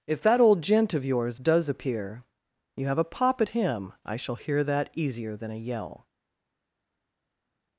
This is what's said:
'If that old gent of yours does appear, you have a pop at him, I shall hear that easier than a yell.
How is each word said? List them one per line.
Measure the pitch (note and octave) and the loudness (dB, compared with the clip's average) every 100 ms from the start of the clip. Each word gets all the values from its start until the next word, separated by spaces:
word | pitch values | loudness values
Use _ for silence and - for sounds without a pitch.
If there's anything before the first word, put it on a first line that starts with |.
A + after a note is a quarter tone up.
| - | -4
'If | D#3 | 0
that | G#3+ B3 | 2 6
old | A#3 F#3+ | 6 6
gent | D#3 G#3+ A3 | 4 2 4
of | D#3 | 0
yours | C3+ B2+ A#2+ A#2 | 0 0 0 -2
does | C3 E3 D3 | 2 2 2
appear, | C3 C3+ A2+ G2 A2+ _ _ _ _ _ | -4 -4 -4 -6 -10 _ _ _ _ _
you | - C3+ | -6 -2
have | C#3 | -2
a | |
pop | D#3+ - B3+ B3+ | -2 0 0 2
at | G#3+ | -2
him, | A#3 F#3 A2 G2 - - | 0 0 -2 -6 -12 -8
I | A2 | -8
shall | - A#2 | -6 -8
hear | - C#3+ | -2 -2
that | C#3+ C#3+ - | 0 -2 -2
easier | - D3 A#2 A2 G#2+ | -4 -4 -4 -8 -8
than | A2 | -8
a | A2 | -8
yell. | A2+ A#2 E2+ - _ _ _ _ _ _ _ _ _ _ _ _ _ _ _ _ _ | -6 -6 -8 -12 _ _ _ _ _ _ _ _ _ _ _ _ _ _ _ _ _